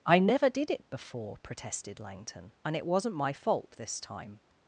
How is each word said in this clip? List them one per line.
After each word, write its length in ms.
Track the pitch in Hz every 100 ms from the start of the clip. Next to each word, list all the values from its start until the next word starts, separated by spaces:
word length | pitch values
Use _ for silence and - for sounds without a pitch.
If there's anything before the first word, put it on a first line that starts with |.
'I 140 | - 180
never 300 | 190 262 277
did 220 | 269 302
it 180 | - _
before,' 480 | 131 - 123 104 -
protested 560 | - - 110 - - 101
Langton, 540 | 104 98 - 87 87 _
'and 100 | 156
it 100 | 156
wasn't 300 | 170 185 220
my 180 | 165 139
fault 400 | 143 - 170 - -
this 220 | 113 -
time.' 400 | - 101 104 104 _ _